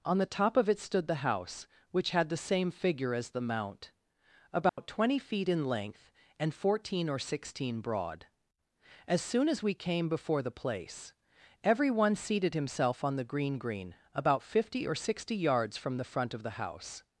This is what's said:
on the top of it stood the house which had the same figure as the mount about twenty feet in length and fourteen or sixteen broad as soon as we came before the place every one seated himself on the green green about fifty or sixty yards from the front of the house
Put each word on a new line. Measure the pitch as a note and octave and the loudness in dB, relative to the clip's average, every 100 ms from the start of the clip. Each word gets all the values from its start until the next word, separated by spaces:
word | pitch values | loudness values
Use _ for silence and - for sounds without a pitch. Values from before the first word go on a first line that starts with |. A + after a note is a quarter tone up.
on | D#3+ F#3+ | 2 2
the | |
top | F#3+ - G#3 A#3 | 2 2 4 4
of | G3+ | 4
it | G#3 | 2
stood | - F#3+ | 2 -2
the | D#3+ D#3 | 0 0
house | C3 G2+ F2+ - - _ _ | 0 0 -2 -12 -16 _ _
which | F3+ - | -2 2
had | F3+ D#3+ | 2 2
the | D#3+ | -2
same | - F#3 F3+ | 0 2 0
figure | - F#3 C#3 C3 | 0 0 0 0
as | A#2+ A#2+ | -2 -2
the | B2 | -4
mount | A#2+ A2+ G2+ G2 - _ _ _ _ - _ | -2 -2 -2 -8 -18 _ _ _ _ -20 _
about | E3+ F3 - - | 2 2 0 -10
twenty | - A#3 C#4 | 0 2 0
feet | - G#3 F#3 | -2 -2 0
in | E3+ C3+ | 2 2
length | A#2 G#2 - - _ _ - | -2 -4 -10 -20 _ _ -4
and | D#3 | -4
fourteen | - G3 G#3+ - F#3 E3 | 0 0 0 -2 -2 0
or | C3+ | -2
sixteen | - D3 - - C3 A2+ | -4 -6 -6 -6 -4 -2
broad | A2 G#2+ E2+ D#2+ - _ _ _ _ _ - - - | -2 -2 -4 -8 -16 _ _ _ _ _ -20 -20 0
as | F3 | 0
soon | - A#3+ D4+ | 2 2 2
as | C4+ | 2
we | G#3+ | 0
came | F#3 F3+ E3+ E3 | -2 -2 0 0
before | D#3+ - D3+ | -2 0 0
the | B2 | 0
place | - C3 G#2 - - - _ _ _ - _ | -4 -4 -4 -8 -14 -16 _ _ _ -20 _
every | G3 A3+ C#4+ | 2 4 2
one | A3 G#3 | 4 4
seated | G#3 - G#3 F3+ | 2 0 0 2
himself | D#3+ C#3 - B2+ B2 | 0 -2 2 0 2
on | C#3 | -2
the | C#3 | -2
green | A#2+ C#3+ C#3 C3+ | -4 -2 -2 -2
green | A#2 G2+ F2+ - _ | -4 -6 -8 -14 _
about | - C#3+ C3+ | 0 2 2
fifty | - A3 A3 B3+ - | 2 0 0 -4 -4
or | |
sixty | - - G#3+ - | -2 -2 -4 -4
yards | A3 D#3+ B2+ A2 - | 0 4 4 2 -4
from | C#3 B2+ | -4 -4
the | B2 | -2
front | C3+ A#2+ | -2 -2
of | A#2 | -4
the | A2 G2+ | -8 -6
house | F#2+ E2 - - _ _ | -6 -8 -14 -16 _ _